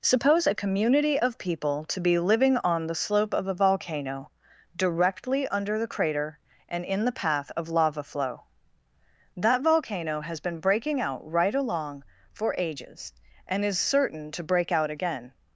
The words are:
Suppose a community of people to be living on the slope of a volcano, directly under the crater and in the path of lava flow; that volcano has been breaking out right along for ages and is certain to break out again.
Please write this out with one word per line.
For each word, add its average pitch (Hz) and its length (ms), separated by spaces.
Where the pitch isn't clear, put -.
Suppose 294 440
a 254 80
community 247 640
of 247 180
people 156 480
to - 160
be 175 160
living 220 460
on 165 240
the 165 80
slope 208 400
of 190 100
a 190 80
volcano, 160 760
directly 185 760
under 202 280
the 226 100
crater 151 520
and 175 160
in 196 220
the 247 60
path 151 440
of 165 140
lava 160 320
flow; 135 440
that 233 240
volcano 196 600
has 156 180
been 170 200
breaking 226 400
out 139 240
right 170 300
along 160 500
for 214 240
ages - 560
and 202 160
is 202 140
certain 160 540
to 175 120
break 175 280
out 156 180
again. 147 440